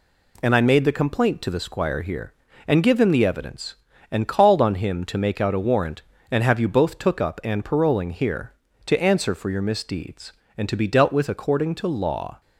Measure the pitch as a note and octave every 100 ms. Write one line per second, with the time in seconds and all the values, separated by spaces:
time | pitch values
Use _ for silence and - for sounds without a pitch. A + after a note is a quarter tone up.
0 | _ _ _ _ A#2+ A#2+ A#2+ C#3 C#3+ -
1 | D3 - A#3+ - - F2 - - E2 C#2+
2 | F2 D#2 - _ _ - - D#3 G3 A#3+
3 | G#3 C#3+ G2+ D#2+ B1+ - - - _ _
4 | _ G#2+ A2 - G3+ F3+ A2 F#2+ G#2 F2+
5 | F2+ G2+ G2+ - G2+ F#2+ G#2 A#2+ E2 D2+
6 | _ _ _ A#2 A#2+ A#2 A2+ B2 D#3 -
7 | F#3 - E2+ - A2 G#2 - D3+ D#3+ A2+
8 | F2 F2 B2 D2+ - _ _ _ - D3+
9 | F#3 G3 - F2 G2 F#2+ G2+ G#2+ - F#2
10 | - - - _ _ - G#2 G#2 G#2+ B2+
11 | C#3+ C#3+ C#3+ - - C#3+ D#3 E3 F3+ A#2+
12 | F2 A#1+ G1+ - _